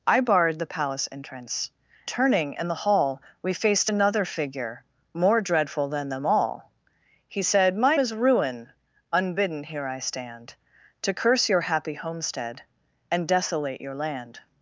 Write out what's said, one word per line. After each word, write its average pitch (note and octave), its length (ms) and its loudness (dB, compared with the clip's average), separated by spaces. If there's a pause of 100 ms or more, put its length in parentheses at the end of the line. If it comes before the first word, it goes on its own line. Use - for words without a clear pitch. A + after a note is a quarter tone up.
I A3+ 140 4
barred F3 360 4
the D#3+ 160 -6
palace C#3 380 -2
entrance, - 580 -8 (380)
Turning G3+ 460 2
in F3 140 -4
the E3+ 160 -4
hall D3 360 2 (220)
We F#3 100 -2
faced G#3 380 2
another G3+ 380 2
figure C3+ 580 -6 (300)
More G3 260 4
dreadful D#3 480 0
than C#3+ 220 -4
them C3+ 160 -4
all; D3+ 480 0 (560)
He G3+ 140 -4
said: F#3 340 4
"My C4+ 200 4
is B3 140 0
Ruin F#3 580 2 (400)
Unbidden F3 540 0
here D3 220 -6
I C3 140 -6
stand, A#2+ 540 -10 (460)
To F#3+ 140 -2
curse A#3+ 340 2
your F#3 140 2
happy D#3+ 320 -2
homestead C#3+ 680 -8 (460)
And F3 160 0
desolate D#3+ 540 0
your C#3 140 -8
land. C3+ 460 -6 (220)